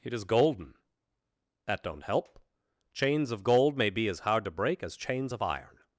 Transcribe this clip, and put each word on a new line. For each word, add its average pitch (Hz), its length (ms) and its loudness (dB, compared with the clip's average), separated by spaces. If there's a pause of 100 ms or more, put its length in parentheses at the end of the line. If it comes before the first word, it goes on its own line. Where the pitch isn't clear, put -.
"It 120 120 -8
is 113 100 -4
golden!" 110 520 2 (920)
"That 101 160 -4
don't 76 200 -8
help. - 360 -4 (540)
Chains 139 380 0
of 104 120 -6
gold 131 340 4
may 107 140 2
be 110 180 0
as 87 120 -4
hard 107 260 0
to 98 60 -4
break 98 340 -2
as - 120 -10
chains 131 380 -4
of 117 80 -6
iron." 76 380 -4 (200)